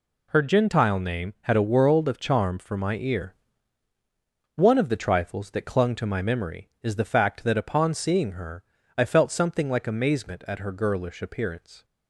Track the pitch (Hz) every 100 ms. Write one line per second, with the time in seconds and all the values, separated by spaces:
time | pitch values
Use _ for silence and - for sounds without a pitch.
0 | _ _ _ 156 139 196 214 165 113 98
1 | 90 87 90 - - 110 104 127 135 160
2 | 151 117 - 131 92 92 - 101 98 107
3 | 131 113 90 _ _ _ _ _ _ _
4 | _ _ _ _ _ - 196 262 151 110
5 | - 90 87 101 104 104 - 131 123 117
6 | 107 95 98 123 87 87 - _ 120 101
7 | 107 123 104 - 117 107 - 147 160 156
8 | - 185 120 87 85 85 _ _ _ -
9 | 127 160 135 - 170 - 143 127 - 110
10 | 131 147 104 90 - 98 98 95 107 98
11 | 87 - 95 - 107 82 _ - _ _